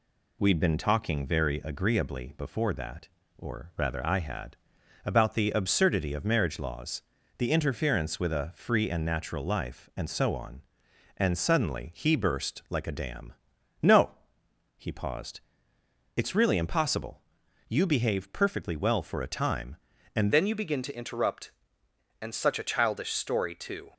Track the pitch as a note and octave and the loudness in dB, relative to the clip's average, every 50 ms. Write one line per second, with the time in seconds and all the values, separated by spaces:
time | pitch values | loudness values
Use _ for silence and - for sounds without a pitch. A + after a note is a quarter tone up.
0 | _ _ _ _ _ _ _ _ G#2 G2+ F#2 D#2 F2 E2 D#2 D2+ - G#2+ G#2+ A2+ | _ _ _ _ _ _ _ _ 4 4 6 6 4 2 2 2 2 2 2 2
1 | - - D#2 C#2+ C#2 C#2 E2 D#2+ D#2+ D2 C#2+ D2 - D2+ D2 - F2+ G#2+ A#2 G2+ | 0 -2 -2 -2 0 0 2 2 2 2 0 -2 -4 -6 -6 -2 0 0 0 0
2 | D2+ B1+ C#2 B1+ B1+ C2 C2 - C#2+ - - A2 A2+ G#2+ E2 B1+ A#1+ A#1 - - | -2 -2 -4 -8 -8 -10 -10 -10 -10 -8 -4 -2 -2 -2 -2 -4 -6 -8 -10 -12
3 | - _ _ _ _ _ _ - - D2+ A#1+ A#1 - E2+ _ - D2 C2 B1+ C2 | -16 _ _ _ _ _ _ -12 -10 -10 -10 -10 -12 -12 _ -2 -2 -2 -2 -2
4 | C#2 D#2+ F#2 F#2+ D#2 C#2+ A#1+ G#1 G#1 A1 - _ _ _ _ _ _ _ - - | -2 0 0 0 -2 -4 -6 -8 -10 -12 -16 _ _ _ _ _ _ _ -20 -8
5 | - - F#2+ A2+ A2 G#2+ - A#2 G#2 G#2 - G#2+ F#2+ - - - F#3+ F3+ B2 F2+ | -6 2 4 4 4 4 2 0 0 2 2 0 0 0 2 4 4 4 4 2
6 | D2 D2 D2 D2 D#2 G#2 A2+ A2+ G2 D#2 - - D2 C2 A#1+ A#1+ B1 - - - | 0 0 -4 -2 0 2 2 2 2 2 0 -4 -6 -6 -6 -8 -8 -10 -10 -10
7 | _ _ _ _ _ _ _ - B2 A#2 D3+ E3 D#3+ C#3+ A#2+ - D#3 D3+ B2+ F#2 | _ _ _ _ _ _ _ -4 0 2 2 2 2 2 0 0 0 0 2 0
8 | D#2 D2+ - - F2+ E2 D#2 D2 D2 E2 - - - - A#2+ A2 G#2+ - E2+ E2 | 0 -2 -2 -2 0 0 0 0 -2 -4 -8 -12 -2 0 2 2 2 0 0 0
9 | D#2 E2 E2 D#2+ - - - D2 C2+ E2+ G#2 G2 C#2 B1 - - - - _ - | 0 0 -2 -2 -4 -4 -6 -4 -2 -2 -2 -2 -2 -6 -8 -12 -20 -12 _ -4
10 | E2 D2+ - - C#3 A#2 D#2+ B1 - - A#1+ C2+ - _ _ _ _ _ _ _ | -4 -4 -2 0 0 0 0 -4 -6 -10 -14 -16 -18 _ _ _ _ _ _ _
11 | _ - _ - G2 F#2 F2 - - - E3 D#3 A2+ D#2 C2 A#1 B1 - - - | _ -20 _ 0 2 2 2 2 2 2 4 4 4 0 -2 -4 -6 -10 -14 -2
12 | - D3+ D#3+ B2 G2 F2 C#2 C2 - - - - - _ F2 D#2+ - D#2+ D2 D#2 | 2 2 2 4 2 2 2 0 -4 -8 -10 -12 -8 _ -2 -2 -2 -2 -4 -4
13 | C#2+ B1 A#1 A#1 - A#1 - _ _ _ _ _ _ _ _ _ - F3+ A3 F#3 | -4 -6 -6 -10 -12 -14 -18 _ _ _ _ _ _ _ _ _ 6 8 8 8
14 | - - - _ _ _ _ _ _ _ _ _ _ _ _ _ - F2+ D#2 - | 6 4 -4 _ _ _ _ _ _ _ _ _ _ _ _ _ -8 -8 -6 -4
15 | - C#2+ A#1+ A1+ A1 - - - _ _ _ _ _ _ _ _ _ _ _ _ | -6 -4 -4 -6 -8 -12 -14 -16 _ _ _ _ _ _ _ _ _ _ _ _
16 | _ _ _ - A2+ - - G3 A#3 G3+ A#2+ E2+ E2 - - E3+ D#3 C#3+ - F#2 | _ _ _ -4 -4 0 2 2 4 4 4 2 2 0 0 0 0 0 -2 -4
17 | C2 A1 - - _ _ _ _ _ _ _ _ _ _ A2 C3+ F#3+ F3 D#3 A#2 | -4 -6 -12 -14 _ _ _ _ _ _ _ _ _ _ 0 0 2 4 2 2
18 | A2+ A#2 G2+ G2 F#2 - - - G3 G3 - G2 E2+ - E2 D2+ F2 A2 A#2 F#2+ | 2 2 0 0 -4 -6 0 0 0 2 2 -4 -4 -4 -4 0 2 2 2 0
19 | D#2+ - - D#2 C2 - - - C#3 C#3 F2+ A#1+ A1+ B1 C#2 - _ _ _ _ | 0 -2 -4 -4 -4 -4 -4 -4 -2 -2 -2 -4 -6 -10 -14 -16 _ _ _ _
20 | _ - _ A2+ G#2 G#2 B2 D3+ F#3 G#3 A3 G3 G#3 D3+ D3+ C3 B2 - G2+ A#2 | _ -6 _ 0 2 4 4 4 2 2 -2 -4 -2 -2 -2 -4 -4 -6 -8 -8
21 | A#2 - B2 A#2 A#2 G2+ - - - - _ _ _ _ _ _ _ _ _ _ | -8 -8 -2 0 0 0 0 -2 -20 -20 _ _ _ _ _ _ _ _ _ _
22 | _ _ _ _ A2+ A2+ A2 - - D3 - - A2+ - - - A#2+ A2+ G#2 G2 | _ _ _ _ -10 -8 -8 0 0 0 0 0 -6 -4 0 2 2 2 2 -2
23 | F#2+ - - - - - C3 A2 F2+ F2 F2 _ - - G#2 E2 - - - | -6 -6 -6 -6 -2 0 0 0 0 -2 -4 _ -8 -8 -8 -8 -10 -14 -18